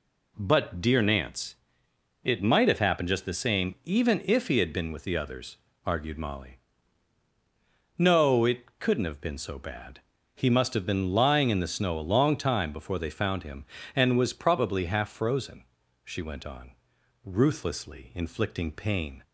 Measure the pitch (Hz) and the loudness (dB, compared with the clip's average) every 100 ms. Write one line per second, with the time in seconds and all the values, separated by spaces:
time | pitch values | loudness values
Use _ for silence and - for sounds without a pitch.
0 | _ _ _ - 95 151 - 87 104 127 | _ _ _ -8 4 4 4 0 4 4
1 | 104 107 64 - - - _ _ _ _ | 4 2 0 -8 -12 -14 _ _ _ _
2 | _ _ - 104 101 165 240 107 101 85 | _ _ -2 0 4 4 4 4 2 2
3 | 90 92 - 90 123 101 92 - - 214 | 0 -2 -2 -4 0 0 -2 -6 -2 0
4 | 240 202 - 240 - 127 85 82 82 73 | 2 0 2 0 2 0 0 -2 -4 -6
5 | - 82 69 65 - - _ _ - 82 | -4 -4 -4 -10 -14 -18 _ _ -4 -4
6 | 78 78 76 69 64 - _ _ _ _ | -4 -8 -8 -8 -14 -20 _ _ _ _
7 | _ _ _ _ _ _ _ _ _ - | _ _ _ _ _ _ _ _ _ 2
8 | 180 170 147 123 117 123 - _ - 175 | 6 6 6 6 4 0 -8 _ -2 0
9 | 85 76 85 71 - 69 73 60 69 - | -2 -4 -8 -8 -8 -10 -10 -12 -16 -20
10 | _ _ _ - 131 120 123 110 90 98 | _ _ _ -2 2 2 2 -2 0 0
11 | 92 101 131 147 131 98 85 - 98 82 | 0 2 4 4 2 0 -2 -2 -2 -2
12 | 78 110 147 143 139 113 82 76 - 90 | 0 2 4 2 0 0 -2 -6 -6 -4
13 | 80 - 98 95 76 71 - - - - | -4 -4 -4 -2 -8 -12 -14 -18 -8 0
14 | 127 123 123 - 170 170 117 95 87 101 | 2 2 0 0 0 2 0 0 0 -2
15 | 107 - 113 135 - - _ _ _ _ | -4 -4 -2 -2 -6 -16 _ _ _ _
16 | - - 78 73 71 64 64 _ _ _ | -12 -8 -8 -8 -10 -12 -16 _ _ _
17 | _ _ 98 92 143 - 85 76 - 71 | _ _ -6 2 2 2 -6 -6 -12 -16
18 | - 90 82 - 107 - 82 - 110 98 | -12 -8 -6 -2 -2 -2 -6 -4 -4 -2
19 | 76 67 _ | -4 -12 _